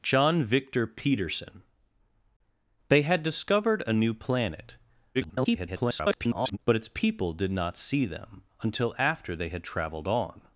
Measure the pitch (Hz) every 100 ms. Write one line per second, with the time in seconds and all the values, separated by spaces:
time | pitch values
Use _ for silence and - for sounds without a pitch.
0 | - 135 147 170 113 131 135 127 113 -
1 | 143 120 82 - - - - _ _ _
2 | _ _ _ _ _ _ _ _ _ 143
3 | 147 175 156 151 - 202 214 214 113 110
4 | 113 110 - 127 107 73 - - _ _
5 | _ 131 76 - 131 233 87 92 120 -
6 | 78 - 120 98 - 101 - 113 - -
7 | 220 220 90 82 95 95 87 - - 143
8 | 117 80 - - _ _ 110 - 117 -
9 | 139 160 - 82 85 87 - 92 80 78
10 | 82 117 98 - _